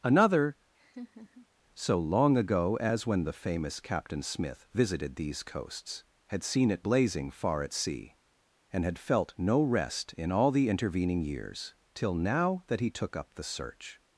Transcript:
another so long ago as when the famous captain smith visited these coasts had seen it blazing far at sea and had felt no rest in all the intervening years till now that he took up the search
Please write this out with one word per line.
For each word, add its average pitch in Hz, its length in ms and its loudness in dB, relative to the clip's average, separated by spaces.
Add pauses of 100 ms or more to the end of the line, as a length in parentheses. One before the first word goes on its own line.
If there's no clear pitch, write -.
another 151 540 6 (1160)
so 98 240 0
long 113 380 4
ago 101 400 2
as 113 300 -2
when 95 180 2
the 76 80 -2
famous 82 480 -4
captain 76 420 -6
smith - 500 -8
visited 76 440 -2
these 76 260 -6
coasts - 640 -12 (220)
had 98 180 -6
seen 127 260 2
it 95 160 -2
blazing 104 460 0
far 78 320 -2
at 69 100 -6
sea - 440 -6 (540)
and 90 140 0
had 85 160 -2
felt 107 380 0
no 110 240 4
rest 113 520 -2
in 82 160 -4
all 117 220 4
the 135 160 2
intervening 90 540 0
years 60 520 -8 (200)
till 101 200 -2
now 160 540 0
that 113 140 -2
he 117 80 0
took - 260 -6
up - 200 -8
the - 80 -10
search - 580 -12 (160)